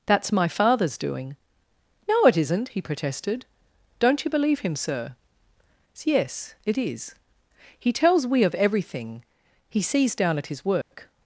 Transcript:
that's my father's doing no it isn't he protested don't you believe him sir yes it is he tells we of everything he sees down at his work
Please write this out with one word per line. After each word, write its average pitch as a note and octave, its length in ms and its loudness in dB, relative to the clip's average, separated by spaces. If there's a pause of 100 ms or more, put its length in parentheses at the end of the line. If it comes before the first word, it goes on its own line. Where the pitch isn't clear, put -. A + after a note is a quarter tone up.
that's - 260 2
my F#3 160 2
father's G#3 500 2
doing C3+ 380 -6 (720)
no A4+ 160 4
it A#3+ 100 8
isn't E3 380 -2
he F#3+ 80 -4
protested D#3 640 -6 (540)
don't C4 260 2
you C#4+ 60 -2
believe D4 300 0
him E3+ 140 -2
sir B2+ 400 -6 (880)
yes B3 520 -2 (100)
it G#3+ 100 0
is D3+ 380 -6 (640)
he A#3+ 160 0
tells E4 320 4
we B3+ 160 2
of F3+ 140 2
everything D#3 680 -2 (460)
he G#3 140 0
sees C#4 320 2
down E3+ 240 2
at - 80 -8
his - 180 -10
work - 460 -4 (140)